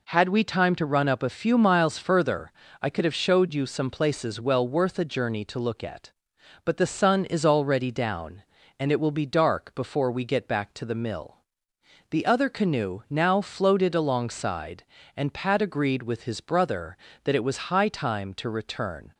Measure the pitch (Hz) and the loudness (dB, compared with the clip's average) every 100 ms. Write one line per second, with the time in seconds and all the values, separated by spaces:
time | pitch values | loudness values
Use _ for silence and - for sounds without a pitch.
0 | - 170 185 208 214 190 180 175 151 143 | 2 2 4 2 2 2 2 2 2 2
1 | 143 131 127 - 226 240 208 175 160 - | 2 0 -2 -2 2 4 6 6 2 0
2 | - 185 135 101 78 _ - - 143 - | 2 2 2 -2 -6 _ -20 -6 -4 0
3 | 165 - - 185 185 147 131 - 131 - | -2 0 2 4 4 0 -4 -4 -6 0
4 | 156 139 117 104 120 127 123 147 185 - | -2 -2 -6 -4 0 2 2 0 0 -2
5 | 165 135 120 110 104 131 120 110 82 - | -4 -2 -2 -4 -6 -4 -4 -4 -10 -12
6 | - _ _ _ - - - 160 180 - | -20 _ _ _ -20 -8 -6 0 -2 2
7 | 196 196 180 165 156 147 143 135 127 117 | 2 2 0 2 4 4 2 0 0 -2
8 | 117 90 80 95 _ _ _ _ 139 147 | -4 -4 -8 -14 _ _ _ _ 0 2
9 | 156 147 139 165 160 90 - - 123 151 | 2 -2 0 2 4 2 -4 -8 -4 0
10 | 127 120 120 131 - 110 101 - 113 113 | 0 -2 -2 -2 0 -4 -4 -10 -6 -4
11 | 117 90 - _ _ _ _ _ _ _ | -4 -6 -10 _ _ _ _ _ _ _
12 | _ 160 - 240 277 - 190 131 98 92 | _ -2 2 2 0 0 0 0 -2 -6
13 | _ 147 175 196 196 - 190 196 185 165 | _ 0 2 2 -2 0 2 4 2 2
14 | 151 123 117 - 110 87 78 90 _ - | 0 0 -2 -4 -4 -4 -8 -14 _ -20
15 | - - 143 - 190 202 208 147 143 131 | -16 -6 -6 -4 -2 0 0 0 0 0
16 | 120 117 - 107 - 170 180 95 82 - | -4 -6 -6 -8 -2 0 0 -2 -6 -16
17 | - - - 135 123 127 - 185 214 - | -20 -6 0 0 0 -4 -2 0 0 -2
18 | 120 104 98 95 120 110 - - 104 78 | -4 -2 -6 -8 -6 -6 -8 -8 -6 -8
19 | 50 | -14